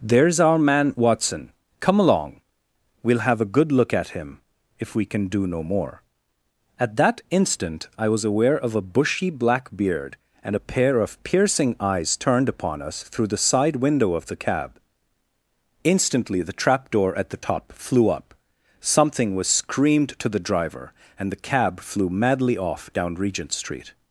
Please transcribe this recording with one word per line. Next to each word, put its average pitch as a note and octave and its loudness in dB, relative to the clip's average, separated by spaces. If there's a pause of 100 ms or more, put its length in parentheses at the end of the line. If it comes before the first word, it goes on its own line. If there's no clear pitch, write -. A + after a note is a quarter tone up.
"There's C#3 4
our D#3+ 6
man, C#3+ 2
Watson! A2 0 (280)
Come G3 4
along! F2 2 (640)
We'll A#2 2
have A2+ 2
a G#2 -2
good D3 2
look B2+ 2
at F2 -2
him, C#2+ -12 (380)
if - -10
we A2 0
can G2+ -4
do G2 -2
no E2+ -4
more." D#2+ -4 (800)
At A2 -2
that F#3 2
instant F#2+ -2 (120)
I A2 0
was A2 0
aware A2 2
of A#2 -4
a G#2+ 0
bushy C3+ 0
black B2 0
beard E2+ -2 (260)
and G#2 -4
a - -4
pair B2+ 2
of - -4
piercing F3+ 0
eyes F#2+ -2
turned B2+ 0
upon D#2 -6
us D2+ -10
through - -4
the G2 -4
side C#3+ 0
window B2 0
of E2 -6
the F#2 -10
cab. D#2 -6 (1040)
Instantly B2+ 0
the E2+ -8
trapdoor A2 2
at G2 -4
the - -10
top - -4
flew A#2+ 2
up, - -4 (440)
something C3+ 0
was F#2 -2
screamed D3 0
to B2 -4
the G2+ -4
driver, D#2+ -4 (260)
and G2 -4
the - -12
cab G2 0
flew F#2+ -2
madly B2 0
off F2+ -6
down F2 -4
Regent F#2 -6
Street. - -10 (180)